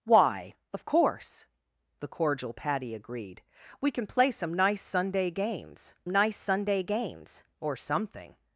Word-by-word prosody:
"Why, - - +6 0.2
of - - -7
course!" 335 +2 +2 0.5
the - - -7
cordial 140 -7 -1
Patty 130 -2 -3
agreed. 110 -3 -10 0.4
"We 285 +1 +3
can 240 -5 -4
play 255 +5 +4
some 175 -8 -2
nice 195 +3 +3
Sunday 190 0 0
games 195 +4 -4
nice 205 +3 +4
Sunday 200 0 +1
games, 210 +6 -4 0.2
or - - -2
something. 215 0 -3
190 Hz, 135 wpm, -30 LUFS, 145-210 Hz, 0.5 s, Why